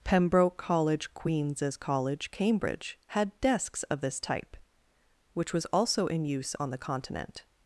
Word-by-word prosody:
Pembroke 180 -1 +5
College 155 -3 +1
Queens' 145 -4 -1
College, 140 +1 -2
Cambridge, 210 +1 0
had 210 -1 -1
desks 260 -8 +1
of 150 -1 -3
this 135 -1 -2
type, - - -4 0.8
which 170 +1 -3
was 170 -1 +1
also 200 +2 +3
in 160 -1 -1
use 140 -2 -2
on 145 -2 -3
the 125 - -5
Continent. 130 -1 -7
160 Hz, 140 wpm, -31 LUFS, 140-185 Hz, 0.8 s, Pembroke